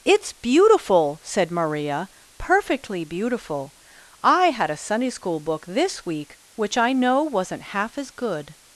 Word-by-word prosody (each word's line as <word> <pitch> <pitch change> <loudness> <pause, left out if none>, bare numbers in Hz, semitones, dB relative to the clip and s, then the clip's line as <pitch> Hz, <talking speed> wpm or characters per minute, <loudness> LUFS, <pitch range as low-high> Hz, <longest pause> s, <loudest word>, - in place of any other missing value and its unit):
"It's 395 0 +3
beautiful," 240 - +5
said 180 -1 -1
Maria 150 0 -3 0.3
"perfectly 315 - 0
beautiful. 170 - -5 0.5
I 365 - +6
had 240 - 0
a 150 - -5
Sunday 220 +10 -2
school 175 -8 -5
book 155 0 -5
this 305 - -2
week 150 -4 -8 0.2
which 210 -2 -2
I 235 0 +4
know 255 +1 +3
wasn't 200 - -4
half 215 +8 -3
as 280 -2 -8
good." 165 -9 -7
205 Hz, 145 wpm, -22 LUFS, 160-265 Hz, 0.5 s, I